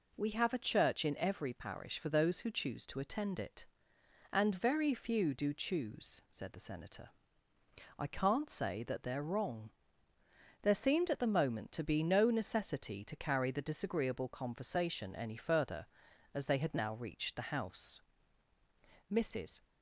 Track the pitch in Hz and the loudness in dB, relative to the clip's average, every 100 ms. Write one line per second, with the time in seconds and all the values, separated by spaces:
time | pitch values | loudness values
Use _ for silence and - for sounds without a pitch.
0 | _ - 220 214 233 247 - 214 147 - | _ -4 -2 2 2 2 2 6 6 4
1 | 151 143 180 196 139 - 107 - - - | 0 2 0 0 -4 -4 -8 -8 -8 -6
2 | 156 151 165 180 226 - 139 117 - 135 | 2 4 4 2 -2 -2 -2 -4 -6 -6
3 | 139 - 202 180 101 - - _ _ _ | -4 -2 -2 -2 -4 -8 -12 _ _ _
4 | _ _ - 190 208 185 233 302 302 247 | _ _ -2 2 2 2 2 2 0 0
5 | - 226 170 131 147 147 - 175 110 - | -2 2 2 2 -2 -2 -2 -2 -4 -6
6 | - - _ - 95 98 - 90 82 - | -6 -6 _ -8 -8 -8 -8 -8 -10 -12
7 | - _ _ _ _ _ _ - - - | -14 _ _ _ _ _ _ -20 -20 -8
8 | 143 - 190 247 302 - 104 95 117 123 | -6 2 4 4 2 0 0 -2 -2 -4
9 | 123 135 151 202 196 113 107 _ _ _ | -2 -4 -2 -2 -2 -4 -12 _ _ _
10 | _ _ _ _ - _ 208 202 269 311 | _ _ _ _ -20 _ 2 4 4 4
11 | 349 - 233 196 139 110 - - 151 151 | 2 2 2 4 4 0 -4 -4 0 2
12 | 160 190 233 226 - 220 - 139 - 101 | 4 6 6 4 2 0 0 -4 -4 -6
13 | 104 - - 135 131 131 - 151 185 170 | -8 -8 0 2 2 0 -2 -2 -2 0
14 | 131 123 131 - 127 117 131 180 175 - | 0 0 -4 -4 -6 -2 0 2 0 -2
15 | 95 - 113 110 - 160 135 80 - - | -6 -6 -6 -6 2 2 2 -4 -10 -20
16 | - - _ 143 139 139 127 127 107 110 | -20 -20 _ -6 0 0 2 -2 -2 -4
17 | 117 - - - - 143 95 - - - | -8 -6 -6 -6 -4 -4 -4 -6 -8 -8
18 | _ _ _ _ _ _ _ _ - - | _ _ _ _ _ _ _ _ -20 -20
19 | _ 214 226 - 80 - _ _ | _ 0 0 -2 -4 -8 _ _